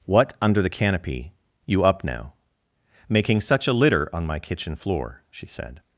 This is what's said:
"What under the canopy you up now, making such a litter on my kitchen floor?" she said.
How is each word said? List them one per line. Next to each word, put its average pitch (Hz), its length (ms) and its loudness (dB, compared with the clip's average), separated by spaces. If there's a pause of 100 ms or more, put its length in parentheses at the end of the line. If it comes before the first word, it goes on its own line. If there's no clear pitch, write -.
"What 113 360 4
under 104 200 4
the 92 80 2
canopy 85 640 -4 (320)
you 95 180 2
up 95 200 4
now, 62 300 -8 (720)
making 107 340 2
such - 260 0
a 135 60 2
litter 120 400 2
on 85 120 -4
my 76 140 -4
kitchen 85 360 -8
floor?" 71 560 -6
she - 160 -18
said. - 360 -12 (160)